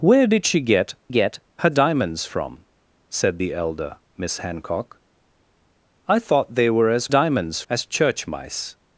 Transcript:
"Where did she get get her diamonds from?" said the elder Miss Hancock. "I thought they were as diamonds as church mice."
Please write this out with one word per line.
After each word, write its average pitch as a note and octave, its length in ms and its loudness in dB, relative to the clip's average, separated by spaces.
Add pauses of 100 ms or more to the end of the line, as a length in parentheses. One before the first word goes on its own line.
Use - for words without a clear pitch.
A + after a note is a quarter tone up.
"Where B3+ 240 6
did G#3+ 220 0
she E3 140 0
get G#2+ 340 2 (120)
get A2 320 0 (200)
her E3+ 100 2
diamonds C#3 560 0
from?" C#2 400 -8 (420)
said F2+ 320 -2
the F2 160 -4
elder D#2+ 440 -6 (200)
Miss F2+ 200 -6
Hancock. F2 640 -8 (1080)
"I G#3 100 4
thought C#3+ 380 0
they A#2+ 120 4
were A2+ 220 4
as A#2+ 160 0
diamonds C3+ 640 0
as A#2+ 160 -4
church - 420 -2
mice." - 480 -10 (220)